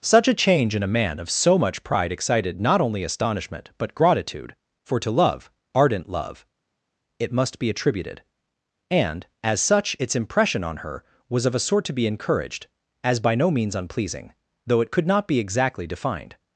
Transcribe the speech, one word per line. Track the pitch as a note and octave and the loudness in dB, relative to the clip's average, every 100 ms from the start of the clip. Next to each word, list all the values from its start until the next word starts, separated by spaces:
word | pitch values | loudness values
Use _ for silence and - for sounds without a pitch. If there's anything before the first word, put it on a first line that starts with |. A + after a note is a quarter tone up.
Such | - A3+ A#3 | 6 6 6
a | |
change | A#3+ - E3+ A2+ | 2 4 4 2
in | G#2 | 0
a | G2 | 0
man | A#2 G2+ D2+ | 0 0 -4
of | E2+ | -6
so | - E3+ F#3 | 0 4 4
much | G#2+ - | 2 -2
pride | - G2+ F2 | -4 -2 -2
excited | F2+ - A#2 F#2 E2+ | -4 0 0 0 -2
not | A2+ F#3+ | 0 2
only | C3 G#2 | 0 -2
astonishment | E2+ - A#2 G2+ - D2 - _ | -4 -2 -2 -2 -6 -12 -14 _
but | A2 | -8
gratitude | - E3 C3 - D#2+ A#1+ - _ _ | 2 2 2 -2 -10 -14 -18 _ _
for | - B2 | -4 -2
to | A2+ | 0
love, | A#2+ E3 C2+ - _ _ | 2 0 0 -14 _ _
ardent | B2+ C#3+ G2+ F#2 | 2 2 2 -4
love, | E2+ - - _ _ _ _ _ _ _ _ | -6 -6 -12 _ _ _ _ _ _ _ _
it | A#2 | -2
must | B2+ C3 - | 0 -2 -2
be | A#2 | -2
attributed; | G2+ D3+ G2+ D2+ - _ _ _ _ _ _ _ | 0 0 -2 -8 -12 _ _ _ _ _ _ _
and, | F3+ F#2 E2 - _ | 0 2 -2 -12 _
as | A2 G#2+ | -2 0
such, | - G3+ - - | 2 2 0 -6
its | B2+ | -2
impression | B2 A2 - G#3+ A2 | -2 0 0 0 0
on | E2+ D2+ | -4 -6
her | D#2 C2+ _ _ _ | -10 -12 _ _ _
was | B2 | 0
of | A#2+ | 0
a | A#2+ | 0
sort | - G3+ | 0 0
to | G3 | 0
be | B2+ A2 | 0 0
encouraged, | G#2 - B2 B1+ - - _ _ _ | -2 -2 -2 -2 -12 -16 _ _ _
as | B2+ B2 | -2 2
by | A2+ | 2
no | A2+ F3 | 2 2
means | C#3 G#2+ | 2 0
unpleasing, | G2 F2+ - F#2+ C#2+ G#1 _ _ _ | -2 -4 -4 -4 -6 -14 _ _ _
though | - A#2 | 0 0
it | A#2 | 2
could | - | 0
not | E3 G3+ - | 2 0 2
be | C3 | -2
exactly | G2 G#2+ B2+ - | 0 0 0 -2
defined. | E2+ E2+ C3+ F2+ G#1 - _ | -8 -4 -4 -6 -10 -20 _